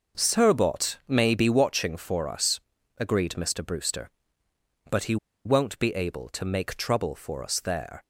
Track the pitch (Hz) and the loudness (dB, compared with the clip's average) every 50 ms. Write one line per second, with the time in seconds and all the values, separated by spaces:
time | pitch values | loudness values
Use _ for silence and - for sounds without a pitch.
0 | _ _ _ - - - - 220 233 220 185 117 95 82 - - - - - - | _ _ _ -2 -2 0 2 4 6 6 6 6 2 2 2 -2 -6 -6 -6 -10
1 | _ - 135 123 117 113 117 107 113 117 117 135 135 95 - - - 90 80 - | _ 0 2 4 4 4 4 4 4 4 6 4 4 4 2 -2 -4 -4 -6 -8
2 | - - 95 85 78 71 - - - - - - _ _ _ _ _ _ _ - | -6 -4 -2 -2 -2 -4 -4 -2 -2 -2 -2 -2 _ _ _ _ _ _ _ -8
3 | 117 - 110 98 90 82 - 90 85 - - - 82 - 90 78 - - - - | -2 0 2 2 2 0 -2 -4 -4 -4 -4 -6 -4 -6 -6 -4 -4 -4 -6 -6
4 | - - _ _ _ _ _ _ _ _ _ _ _ _ _ _ _ - - 101 | -10 -12 _ _ _ _ _ _ _ _ _ _ _ _ _ _ _ -2 -2 -2
5 | - - 113 107 _ _ _ _ _ 110 131 135 139 107 - _ 120 117 - 98 | 0 0 -2 -2 _ _ _ _ _ 2 2 2 2 0 -2 _ -2 0 0 0
6 | 90 87 - 67 62 60 - - 95 95 95 95 92 - - - - - 120 117 | -2 -2 -4 -6 -12 -10 -10 -6 -4 -2 -2 -2 -2 -4 -8 -8 -2 0 0 0
7 | 95 78 67 - - - 78 67 57 - - - - 95 90 80 58 - - - | 0 -4 -6 -8 -10 -8 -8 -8 -6 -6 -6 -4 -2 -4 -4 -4 -4 -10 -14 -16
8 | _ | _